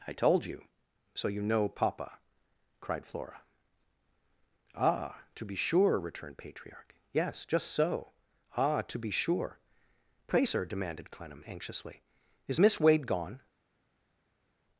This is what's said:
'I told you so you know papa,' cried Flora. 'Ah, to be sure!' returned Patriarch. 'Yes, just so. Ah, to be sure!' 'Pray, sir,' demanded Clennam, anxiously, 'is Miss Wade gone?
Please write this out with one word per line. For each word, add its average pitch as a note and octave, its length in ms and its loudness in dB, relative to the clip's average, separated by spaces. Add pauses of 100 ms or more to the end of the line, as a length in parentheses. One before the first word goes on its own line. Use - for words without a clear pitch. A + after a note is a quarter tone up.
'I - 60 -8
told D3 320 4
you D#2+ 200 -8 (480)
so - 140 -4
you G#2 140 -2
know G#2+ 280 2
papa,' - 480 -2 (640)
cried D#2+ 260 -4
Flora. - 380 -10 (1300)
'Ah, A2+ 500 0 (120)
to - 100 -8
be G2 100 -8
sure!' E3 440 4
returned E2 380 -8
Patriarch. - 580 -16 (160)
'Yes, D#3 340 -2
just - 260 0
so. D3+ 420 0 (420)
Ah, C3+ 280 2
to - 140 -2
be A2 140 -4
sure!' - 480 -2 (680)
'Pray, - 180 2
sir,' G#2 240 0
demanded F2 440 -6
Clennam, D2+ 360 -14
anxiously, - 560 -10 (440)
'is C3+ 140 0
Miss G3+ 220 6
Wade D#3 260 6
gone? F#2+ 360 -2 (1400)